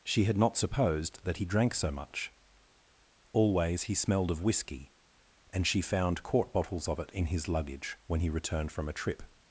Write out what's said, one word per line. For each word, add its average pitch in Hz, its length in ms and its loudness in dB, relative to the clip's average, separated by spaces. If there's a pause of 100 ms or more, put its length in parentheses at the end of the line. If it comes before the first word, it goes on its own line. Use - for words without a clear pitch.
She - 220 4
had 104 120 2
not 110 200 4
supposed 85 640 0
that 87 140 -2
he 101 80 -2
drank 104 300 2
so 78 180 -2
much. - 400 -8 (1000)
Always 90 520 2
he 104 100 -4
smelled 95 360 2
of 82 120 -2
whisky, 78 500 -2 (600)
and 92 140 0
she 95 160 2
found 90 420 0
quart - 300 0
bottles 90 360 -2
of 76 120 -2
it 78 120 -8
in 90 140 0
his 78 220 -2
luggage 76 580 -4
when 85 140 0
he 85 100 0
returned 78 420 -2
from 76 180 -4
a 76 40 -6
trip. - 300 -4 (280)